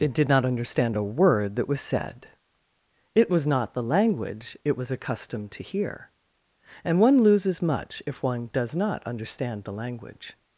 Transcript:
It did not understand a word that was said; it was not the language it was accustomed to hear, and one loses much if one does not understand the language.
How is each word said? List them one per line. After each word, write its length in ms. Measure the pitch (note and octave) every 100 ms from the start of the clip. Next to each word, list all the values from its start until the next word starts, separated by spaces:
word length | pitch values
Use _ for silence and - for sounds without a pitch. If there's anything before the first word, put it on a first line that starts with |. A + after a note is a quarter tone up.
It 120 | D3
did 140 | B2+ C3+
not 180 | C#3
understand 500 | B2+ A#2+ A#2+ - A#2+
a 80 | G#2
word 540 | G#2 A#2+ F#3 A2 G2+ G#2
that 100 | A2+
was 120 | C#3
said; 500 | - G#2+ - - - _ _ _ _ _ _ _ _
it 160 | - D#3+
was 160 | F3
not 300 | D3 C3+ A2+
the 80 | B2+
language 760 | A#2 D#3+ A3+ D3 G2+ G#2+ - -
it 100 | D3
was 140 | B2+ B2
accustomed 640 | C3 - A2+ - A2+ G#2
to 100 | -
hear, 480 | - G3 F#3 - - _ _ _ _ _ _ -
and 160 | F3 E3+
one 220 | A#3 C#4
loses 400 | G#3+ G#3 F#3+ F3
much 400 | E3 C3 - - -
if 160 | -
one 260 | C3 A#2+ A#2
does 240 | C3+ A#2+
not 300 | D3+ G#3 C#3+
understand 640 | - A#2+ A2+ - B2 G#2+
the 80 | G2+
language. 640 | G2+ A#2+ A#2+ A2+ - - - _